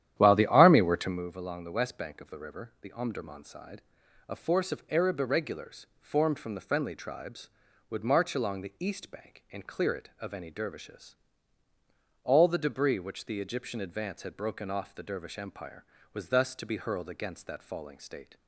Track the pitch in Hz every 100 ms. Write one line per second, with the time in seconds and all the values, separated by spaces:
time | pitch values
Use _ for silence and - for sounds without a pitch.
0 | _ _ 104 101 107 123 180 147 87 85
1 | - 90 87 90 90 87 85 95 127 -
2 | 80 73 73 78 76 87 120 _ 95 -
3 | 120 95 - 73 - - - 101 _ _
4 | _ - - 107 - 180 175 139 - 156
5 | 185 147 127 151 131 82 - - - _
6 | - 147 156 147 117 101 - 147 120 80
7 | - - 73 - - _ _ _ _ 110
8 | 113 147 175 139 110 95 98 _ 190 190
9 | - - - - _ 101 - - 170 78
10 | - _ 107 98 85 90 107 80 - -
11 | - _ _ _ _ _ _ _ _ _
12 | _ _ - 139 170 165 143 120 143 107
13 | 90 - - 104 95 120 - 117 95 92
14 | 104 85 92 82 107 104 98 98 92 -
15 | 87 98 82 - 101 - 71 95 _ _
16 | _ 107 87 127 131 - 110 110 - 95
17 | 85 87 98 82 - 78 - 87 73 71
18 | - 73 67 -